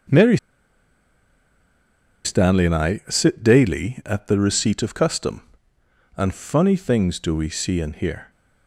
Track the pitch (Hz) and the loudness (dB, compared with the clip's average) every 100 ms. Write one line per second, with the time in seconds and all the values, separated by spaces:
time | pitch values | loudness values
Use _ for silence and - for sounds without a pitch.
0 | - 143 233 202 _ _ _ _ _ _ | 4 4 6 2 _ _ _ _ _ _
1 | _ _ _ _ _ _ _ _ _ _ | _ _ _ _ _ _ _ _ _ _
2 | _ _ - - 90 95 87 80 80 101 | _ _ -6 0 2 4 2 0 -2 -4
3 | - - 165 - 113 131 113 73 92 131 | -6 0 0 2 4 6 4 -2 -8 -10
4 | - 104 - 101 101 - 113 101 110 - | -8 -8 -2 0 0 0 -2 -2 -6 -2
5 | 160 - - 53 _ _ _ _ _ _ | -4 -2 -8 -10 _ _ _ _ _ _
6 | _ - 95 - - 147 190 190 - 117 | _ -6 -6 -6 -4 0 2 0 0 0
7 | 92 - 85 80 78 - - 90 76 73 | 0 -2 -4 -4 -4 -6 -4 -4 -4 -6
8 | 90 - - _ _ _ | -6 -8 -18 _ _ _